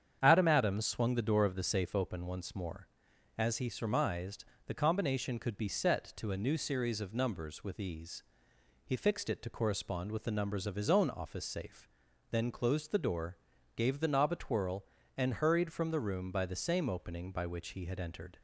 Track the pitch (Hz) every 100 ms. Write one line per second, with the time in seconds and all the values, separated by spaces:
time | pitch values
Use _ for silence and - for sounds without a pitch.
0 | _ _ 135 165 170 147 110 98 - -
1 | 120 120 110 107 101 92 90 98 90 101
2 | 92 90 90 92 - 95 87 85 - _
3 | _ _ _ - 113 - 123 - 110 123
4 | 135 87 90 - - - - - 151 180
5 | 165 131 - 120 123 104 104 - 180 143
6 | - - 107 95 117 156 - 135 120 107
7 | 98 113 127 87 78 - 101 - 95 80
8 | 82 - _ _ _ _ _ _ - 127
9 | 208 202 - 101 - - 110 101 - 90
10 | 95 107 - 104 101 101 101 95 104 196
11 | 165 80 80 90 - 85 85 - - _
12 | _ _ _ 113 117 - 123 151 - -
13 | 135 85 82 - _ _ _ - 120 139
14 | 151 139 151 170 - 113 92 95 - _
15 | _ - 131 113 156 170 170 - 165 160
16 | 107 92 92 95 90 92 - 180 143 90
17 | - 85 92 92 87 87 - 98 87 90
18 | 87 - 82 -